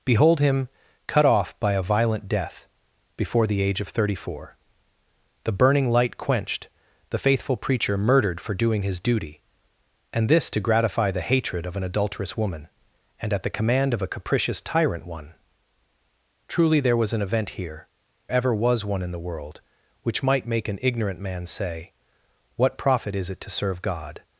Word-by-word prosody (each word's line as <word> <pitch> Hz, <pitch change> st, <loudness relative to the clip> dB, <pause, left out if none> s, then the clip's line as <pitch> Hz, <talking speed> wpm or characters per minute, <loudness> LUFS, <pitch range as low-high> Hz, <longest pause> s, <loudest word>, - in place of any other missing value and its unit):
Behold 150 Hz, +6 st, +5 dB
him 135 Hz, -3 st, +2 dB, 0.4 s
cut 150 Hz, 0 st, +4 dB
off 100 Hz, -9 st, +3 dB
by 105 Hz, -1 st, +1 dB
a 95 Hz, -, +1 dB
violent 105 Hz, +2 st, +1 dB
death, -, -, -4 dB, 0.5 s
before 115 Hz, -2 st, +2 dB
the 105 Hz, -2 st, 0 dB
age 100 Hz, +1 st, 0 dB
of 100 Hz, -, -6 dB
thirty 105 Hz, -3 st, 0 dB
four, 90 Hz, -, -10 dB, 0.9 s
the 115 Hz, -, -1 dB
burning 130 Hz, +4 st, +4 dB
light 120 Hz, 0 st, +2 dB
quenched, -, -, -2 dB, 0.4 s
the -, -, -1 dB
faithful 135 Hz, -1 st, +1 dB
preacher 115 Hz, -6 st, 0 dB
murdered 105 Hz, -5 st, +3 dB
for 105 Hz, -, -5 dB
doing 110 Hz, +1 st, +1 dB
his 95 Hz, -3 st, -2 dB
duty, 85 Hz, -11 st, -2 dB, 0.7 s
and 115 Hz, -1 st, +1 dB
this 160 Hz, -2 st, +5 dB
to 105 Hz, -, -1 dB
gratify 110 Hz, -1 st, +2 dB
the 90 Hz, -3 st, -4 dB
hatred 115 Hz, -9 st, 0 dB
of 90 Hz, +1 st, -7 dB
an 100 Hz, -, -3 dB
adulterous 100 Hz, +1 st, -2 dB
woman, 85 Hz, -9 st, -4 dB, 0.5 s
and 105 Hz, -1 st, -2 dB
at 95 Hz, -2 st, -1 dB
the -, -, -1 dB
command 130 Hz, +4 st, +1 dB
of 115 Hz, -, -1 dB
a 95 Hz, -, -3 dB
capricious -, -, 0 dB
tyrant 85 Hz, 0 st, 0 dB
one 80 Hz, -2 st, -11 dB, 1.1 s
Truly 160 Hz, -2 st, +4 dB
there 125 Hz, -4 st, +3 dB
was 115 Hz, -1 st, +2 dB
an 110 Hz, -, 0 dB
event 105 Hz, +1 st, -1 dB
here, 80 Hz, -4 st, -10 dB, 0.4 s
ever 125 Hz, -1 st, +2 dB
was 120 Hz, +1 st, +2 dB
one 100 Hz, -2 st, -3 dB
in 90 Hz, -, -5 dB
the 85 Hz, -, -6 dB
world, 80 Hz, -4 st, -9 dB, 0.4 s
which -, -, -1 dB
might 135 Hz, -2 st, +1 dB
make 115 Hz, -2 st, -2 dB
an 100 Hz, -, -4 dB
ignorant 115 Hz, -7 st, -1 dB
man 90 Hz, -2 st, -6 dB
say," 85 Hz, -2 st, -2 dB, 0.6 s
What 130 Hz, +2 st, +2 dB
profit 125 Hz, -7 st, +1 dB
is 95 Hz, -2 st, -1 dB
it 95 Hz, -, -8 dB
to -, -, -7 dB
serve 95 Hz, -3 st, 0 dB
God 75 Hz, -4 st, -6 dB
105 Hz, 175 wpm, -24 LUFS, 95-120 Hz, 1.1 s, Behold